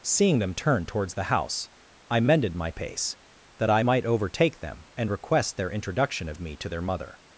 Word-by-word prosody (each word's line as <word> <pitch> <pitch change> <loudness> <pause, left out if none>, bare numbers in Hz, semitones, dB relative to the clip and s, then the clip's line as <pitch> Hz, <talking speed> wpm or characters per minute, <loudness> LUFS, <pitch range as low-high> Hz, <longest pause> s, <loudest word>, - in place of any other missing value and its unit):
Seeing 195 - +5
them 95 -3 -1
turn 85 - +1
towards 100 -3 -3
the - - -3
house, - - -1 0.4
I 115 - +3
mended 120 - +4
my 80 -1 -4
pace, - - -4 0.4
that 110 - +1
I 110 +1 +6
might 125 +1 +3
overtake 115 - +1
them - - -12
and 115 -4 -2
request 135 +5 0
their 90 -2 -3
introduction 105 - -2
of 75 - -10
me 80 -4 -9
to - - -7
their 85 0 -6
mother. 90 0 -6
105 Hz, 195 wpm, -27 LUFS, 90-125 Hz, 0.4 s, I